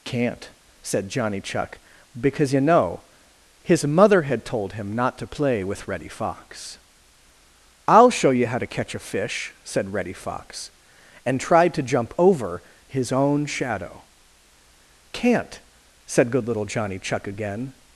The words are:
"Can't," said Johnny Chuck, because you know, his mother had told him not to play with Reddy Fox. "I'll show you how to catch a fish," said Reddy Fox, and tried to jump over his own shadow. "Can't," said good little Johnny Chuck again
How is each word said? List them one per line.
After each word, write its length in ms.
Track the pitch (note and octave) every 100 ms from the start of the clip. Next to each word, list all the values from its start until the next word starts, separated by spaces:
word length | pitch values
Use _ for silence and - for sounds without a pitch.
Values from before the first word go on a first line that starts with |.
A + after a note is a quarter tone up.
"Can't," 460 | - A#2+ A#2+ - - _ _ _
said 280 | - A2+ G2
Johnny 300 | C3 A2 G2
Chuck, 400 | - G#2+ - - _ - _ B2
because 360 | C3+ - C#3
you 60 | C3+
know, 400 | C#3+ E3+ F#2 D#2 - _ _ _ _ _
his 240 | - E3
mother 380 | C#3+ D#3 G#3 G3
had 200 | C#3+ A#2
told 300 | - B2 G2
him 180 | G#2 G2+
not 280 | A2 B2 -
to 80 | A#2
play 360 | - C#3+ A#2
with 240 | F#2+ G2 -
Reddy 200 | F#2 D#2
Fox. 720 | - G#2 - - - - - _ _ _ _ _ _ _ _ _ _ -
"I'll 220 | F#3+ B3
show 220 | - D3+
you 160 | B2 A2+
how 100 | B2
to 80 |
catch 300 | G2+ - A2+
a 40 | -
fish," 540 | - G2+ A2 - - -
said 300 | - C3+ G2
Reddy 200 | G2 F2+
Fox, 580 | F#2 F#2+ - - - - _ _ _ - -
and 160 | A#2+ B2+
tried 360 | - E3+ F3
to 80 | -
jump 320 | B2 C3+ A2+ -
over 460 | F3+ E3+ G2+ E2+ - _ _
his 240 | C3+ B2
own 340 | C3 C#3 D3
shadow. 600 | D3 - C3+ G2+ F2+ - - _ _ _ _ _ _ _ _ _ _
"Can't," 500 | - A#3+ A3 - - _ _ _ _ -
said 240 | - B2
good 160 | B2+ A2+
little 180 | A2
Johnny 320 | G2+ B2 G#2 F#2+
Chuck 300 | - G#2 G#2
again 460 | G2+ G#2 G#2 C3 - _